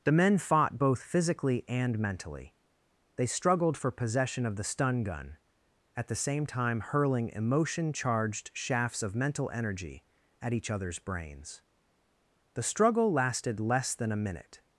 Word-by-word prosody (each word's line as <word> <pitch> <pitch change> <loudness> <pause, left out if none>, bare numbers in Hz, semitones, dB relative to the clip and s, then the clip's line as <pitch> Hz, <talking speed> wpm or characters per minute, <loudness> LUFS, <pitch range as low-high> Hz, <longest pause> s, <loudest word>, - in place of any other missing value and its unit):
The 145 - +4
men 185 +5 +7
fought 155 -2 +3
both 135 -3 +3
physically 165 -8 +1
and 125 -2 -1
mentally. 90 -10 -6 0.6
They 125 - +1
struggled 170 +1 +3
for 130 - -1
possession 125 +1 -1
of 105 -3 -3
the 105 - -6
stun 130 0 0
gun, 75 -6 -8 0.6
at 120 -1 -6
the 115 - -3
same 145 +4 0
time 120 -3 -1
hurling 130 0 +1
emotion 150 +8 0
charged 115 -6 -1
shafts 120 -4 -1
of 105 -4 -4
mental 135 +2 -1
energy 95 - -6 0.4
at 120 0 -3
each 115 -1 -3
other's 95 -5 -4
brains. 80 -6 -9 0.9
The 120 - -4
struggle 225 - +4
lasted 125 -5 0
less 125 +4 +1
than 115 -2 -3
a 105 -1 -2
minute. 100 -5 -7
120 Hz, 150 wpm, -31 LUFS, 105-140 Hz, 0.9 s, men